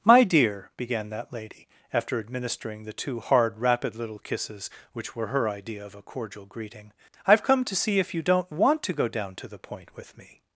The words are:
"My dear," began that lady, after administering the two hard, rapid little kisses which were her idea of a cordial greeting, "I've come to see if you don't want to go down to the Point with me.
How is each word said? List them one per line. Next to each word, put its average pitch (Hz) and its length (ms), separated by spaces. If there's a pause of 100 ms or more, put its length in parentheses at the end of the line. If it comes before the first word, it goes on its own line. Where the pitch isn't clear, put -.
"My 247 200
dear," 120 540
began 110 340
that 107 200
lady, 110 360 (260)
after 123 240
administering 113 680
the 107 80
two 123 260
hard, 117 400
rapid 120 360
little 110 220
kisses - 540 (220)
which - 220
were 113 120
her 120 200
idea 101 380
of 101 80
a 101 80
cordial 104 460
greeting, 107 440 (360)
"I've 208 160
come 262 220
to 196 100
see 202 240
if 175 160
you 165 80
don't 180 280
want 240 320
to 151 140
go 131 100
down 101 280
to 117 120
the 101 120
Point - 360
with - 220
me. - 240 (140)